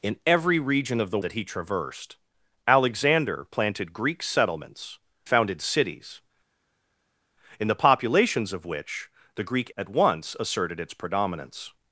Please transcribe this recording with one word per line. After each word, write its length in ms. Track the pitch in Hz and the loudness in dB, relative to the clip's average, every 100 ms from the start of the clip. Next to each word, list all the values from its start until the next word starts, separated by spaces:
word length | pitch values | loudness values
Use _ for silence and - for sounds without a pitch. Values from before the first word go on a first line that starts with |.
In 160 | 104 - | -4 -2
every 320 | - 170 170 165 | 2 2 2 0
region 420 | 135 139 131 120 | 2 -2 0 -2
of 120 | 98 | 0
the 80 | 104 | -2
that 120 | 90 | -4
he 100 | 113 | -6
traversed, 720 | 92 95 85 95 69 - - - _ _ _ _ | -8 -8 -4 -4 -4 -10 -18 -20 _ _ _ _
Alexander 800 | - 135 127 107 143 160 143 76 - | 6 6 6 2 2 2 2 -4 -6
planted 420 | - 104 101 90 | -2 -2 -2 -8
Greek 300 | 90 127 165 | -4 -4 -4
settlements, 760 | - - 107 82 67 - - - _ _ - | -2 2 2 0 -10 -16 -18 -18 _ _ 2
founded 360 | 120 104 87 | 2 2 -2
cities, 580 | - 151 107 67 - - _ _ _ _ _ _ _ _ _ _ _ _ _ - | -2 0 0 -4 -18 -20 _ _ _ _ _ _ _ _ _ _ _ _ _ -6
in 80 | 107 | -2
the 80 | 107 | 4
populations 760 | 147 131 113 160 233 131 104 | 6 6 4 2 2 0 -4
of 120 | 95 | -6
which 460 | 85 76 - - - _ _ - | -6 -8 -8 -14 -14 _ _ -10
the 80 | |
Greek 260 | 117 127 120 | -4 -2 -4
at 140 | - 98 | -8 -4
once 480 | 117 190 80 - - | 2 2 2 -6 -8
asserted 400 | 110 - 87 85 | -4 -2 -4 -4
its 140 | 82 | -10
predominance. 800 | - 87 98 101 82 69 - - _ _ | -8 -4 -2 -2 -4 -10 -14 -18 _ _